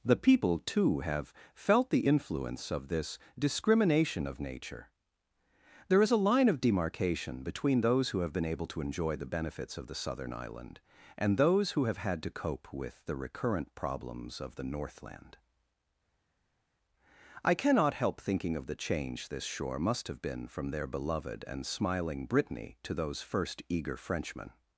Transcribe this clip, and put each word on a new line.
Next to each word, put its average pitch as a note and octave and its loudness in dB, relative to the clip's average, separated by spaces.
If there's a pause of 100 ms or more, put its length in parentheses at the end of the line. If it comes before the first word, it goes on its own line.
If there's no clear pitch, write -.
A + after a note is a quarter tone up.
The A#2+ 6
people, G2+ 6
too, B2 2
have D2 -2 (220)
felt A#3+ 2
the - 4
influence C#2 0
of C#2 -4
this D#2 -4 (180)
discrimination D#3 2
of C2+ -8
Nature. B1+ -10 (960)
There F#3+ 8
is G#3+ 4
a A3 4
line A#3+ 6
of C#3+ 2
demarcation E2+ 2
between B2 2
those B2+ 4
who F#2+ -2
have E2 -2
been E2+ 0
able D#2+ -2
to - -6
enjoy D2+ -2
the C#2 -8
benefits D#2 -6
of B1+ -10
the D2 -10
southern B1+ -6
island, A#1 -10 (360)
and G2+ 2
those F#3 4
who C3+ 2
have G#2+ 0
had F2+ -2
to E2+ -4
cope - -6
with C2 -8
the D#2 -4
recurrent D2+ -4
problems B1 -8
of C2 -10
the C2+ -8
northland. C2 -10 (2000)
I G#3 4
cannot G#3 4
help - -2
thinking F2+ 0
of C2+ -6
the D2 -4
change C2 -4
this C#2 -6
shore C2+ -6
must G2+ -2
have C#2 -8
been B1+ -6
from C#2+ -6
their D2 -4
beloved C#2 -4
and C2+ -8
smiling E2+ -2
Brittany C2+ -2
to - -6
those D2+ -4
first - -4
eager D2 -2
Frenchmen. - -8 (260)